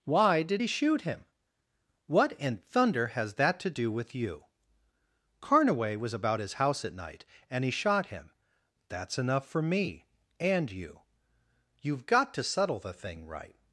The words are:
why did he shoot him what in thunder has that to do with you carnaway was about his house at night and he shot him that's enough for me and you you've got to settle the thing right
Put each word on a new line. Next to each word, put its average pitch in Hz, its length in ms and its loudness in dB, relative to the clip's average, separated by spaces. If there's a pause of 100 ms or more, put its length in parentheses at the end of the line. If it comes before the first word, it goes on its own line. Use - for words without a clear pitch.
why 170 360 4
did 196 220 -2
he 233 80 0
shoot 302 320 2
him - 240 -6 (800)
what 220 320 4
in 123 200 -2
thunder 139 600 2
has 107 160 -2
that 160 240 2
to - 120 -4
do 120 200 -2
with 117 240 -6
you 98 300 -4 (960)
carnaway 143 560 4
was 113 180 -4
about 110 240 0
his 101 140 -6
house 139 320 0
at 87 100 -6
night 85 300 -12 (260)
and 127 140 -2
he 127 80 0
shot 202 340 2
him 82 240 -12 (560)
that's 90 320 -6
enough 131 280 0
for 160 140 -4
me 160 440 -2 (340)
and 175 320 0
you 92 320 -12 (800)
you've 143 240 -4
got 196 280 4
to 127 100 -2
settle 175 340 0
the 92 140 -8
thing 82 340 -12
right 80 300 -12 (160)